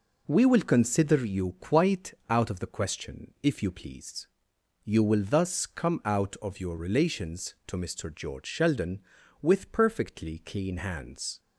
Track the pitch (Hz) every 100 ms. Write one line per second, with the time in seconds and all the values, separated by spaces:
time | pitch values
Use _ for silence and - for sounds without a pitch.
0 | _ _ - 156 254 240 - 123 117 -
1 | 151 151 117 95 92 - - 151 190 190
2 | - - - 117 117 98 - - 101 -
3 | - 73 - _ 143 - 98 - 69 65
4 | - - - _ _ _ _ _ - 107
5 | 107 107 98 147 180 - - - 170 170
6 | 107 101 98 - 104 - 90 82 85 117
7 | 165 - 82 85 - - - 90 87 -
8 | 82 76 80 67 - - 165 131 85 98
9 | _ _ _ _ 147 190 - - 226 -
10 | - - 80 78 - 101 95 92 95 82
11 | 64 67 - - _